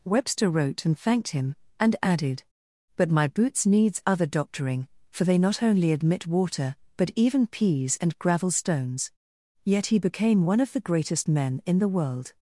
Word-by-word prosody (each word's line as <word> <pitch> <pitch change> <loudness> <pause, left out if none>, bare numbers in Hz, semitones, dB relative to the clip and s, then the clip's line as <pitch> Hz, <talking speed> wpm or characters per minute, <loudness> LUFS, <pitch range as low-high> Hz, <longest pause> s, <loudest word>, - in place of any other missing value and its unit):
Webster 215 +1 +1
wrote 155 -5 -1
and 160 -3 +1
thanked 230 +6 0
him, 140 -3 -4 0.2
and 220 0 +4
added: 155 -8 -1 0.5
"But 180 -3 +1
my 150 -2 +4
boots 215 - 0
needs 210 -1 +4
other 180 -3 +2
doctoring, 140 -3 -4 0.2
for 185 - -2
they 180 0 +4
not 190 +5 +2
only 195 -8 +3
admit 160 +4 0
water, 165 -6 -2 0.2
but 185 0 0
even 250 +1 +3
peas 145 -12 0
and 170 -3 -2
gravel 180 0 0
stones." 135 -7 -1 0.5
Yet 200 0 +1
he 220 -2 +3
became 195 +1 +2
one 200 +8 +2
of 270 - 0
the 270 -5 -5
greatest 165 -2 -1
men 135 -4 0
in 180 +1 +2
the 205 0 +2
world. 135 -9 -4
175 Hz, 170 wpm, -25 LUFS, 150-205 Hz, 0.5 s, and